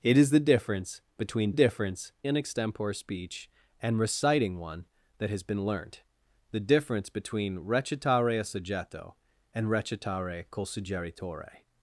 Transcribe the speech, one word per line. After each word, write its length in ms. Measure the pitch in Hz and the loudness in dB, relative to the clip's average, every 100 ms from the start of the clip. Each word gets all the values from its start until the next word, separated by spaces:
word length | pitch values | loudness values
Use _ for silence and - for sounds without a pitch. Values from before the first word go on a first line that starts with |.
It 140 | 117 131 | 8 8
is 140 | 139 | 8
the 80 | 151 | 6
difference 600 | 147 123 - 98 95 - _ - | 6 4 4 -4 -4 -12 _ -8
between 340 | 110 113 104 | -4 0 2
difference 640 | 143 127 - 101 90 - _ 139 | 6 4 4 -4 -4 -12 _ -2
an 100 | 147 | -2
extempore 580 | 139 - 110 107 104 | -2 -4 -4 -2 -4
speech 560 | 98 - 95 90 - - _ _ _ | -4 -6 -8 -8 -12 -16 _ _ _
and 160 | 117 110 | -2 0
reciting 600 | 110 - 147 151 104 90 | 0 2 2 4 2 -2
one 260 | 82 80 85 _ _ _ | -8 -10 -14 _ _ _
that 120 | 104 | -4
has 140 | 98 | -4
been 200 | - 104 | -2 -2
learnt 380 | 101 98 - - _ _ _ _ _ | -2 -4 -6 -18 _ _ _ _ _
the 80 | 110 | -2
difference 500 | 101 147 143 110 95 | 4 4 4 -4 -4
between 480 | 107 - 110 101 92 | -8 -4 -2 -2 -4
"recitare 800 | 87 123 135 143 143 123 120 113 | 0 -2 0 -4 2 2 2 0
a 60 | |
soggetto" 720 | 101 98 90 95 90 80 85 _ _ _ _ | -2 -6 -4 -6 -6 -12 -14 _ _ _ _
and 140 | 120 110 | -2 2
"recitare 760 | 110 - 107 - 95 90 87 - | 0 0 -6 -4 -4 -4 -8 -8
col 160 | - 98 | -6 -6
suggeritore." 1000 | - 95 95 85 - 92 76 - - _ _ | -6 -4 -4 -6 -8 -8 -8 -12 -18 _ _